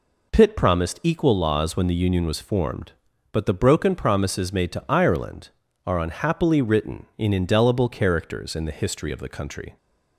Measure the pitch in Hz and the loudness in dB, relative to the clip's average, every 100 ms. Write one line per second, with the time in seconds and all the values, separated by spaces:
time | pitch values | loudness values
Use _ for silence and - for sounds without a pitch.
0 | _ _ _ - 220 - 113 90 87 - | _ _ _ 4 4 6 2 2 0 -2
1 | 165 165 147 98 78 76 80 - 90 87 | -4 0 2 2 0 0 -2 0 0 2
2 | 92 90 82 76 - 101 71 - 80 _ | 2 2 0 -4 -4 -2 -2 -6 -12 _
3 | _ _ _ 110 104 92 123 160 196 185 | _ _ _ -4 -2 2 4 4 2 0
4 | 127 98 98 - 92 95 87 - - 151 | 0 0 0 -4 -4 -2 -4 -6 -2 0
5 | 170 80 52 50 - _ _ _ - 87 | 2 0 -4 -14 -18 _ _ _ -4 -4
6 | 82 - 151 165 170 156 113 107 - 57 | -4 -4 -4 0 0 2 2 0 0 -12
7 | - - 110 95 90 107 120 123 123 - | -16 -4 0 0 2 4 4 2 -2 0
8 | 98 82 - 52 - 80 78 - 98 - | 0 0 -2 -12 -8 -6 -6 -4 -6 -4
9 | 76 65 67 - 71 - - - _ _ | -8 -8 -10 -10 -10 -10 -16 -18 _ _
10 | _ | _